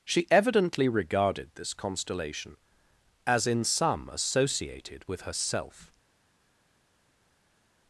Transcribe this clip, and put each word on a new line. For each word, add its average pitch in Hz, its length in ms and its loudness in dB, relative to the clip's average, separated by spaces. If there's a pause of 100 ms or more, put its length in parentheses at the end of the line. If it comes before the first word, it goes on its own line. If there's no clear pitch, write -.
She - 280 0
evidently 185 580 4
regarded 98 640 0
this - 180 -10
constellation 87 840 -8 (720)
as 120 180 2
in 117 180 2
some 104 460 0
associated 69 1000 -2
with 92 140 -6
herself. - 720 -6 (2000)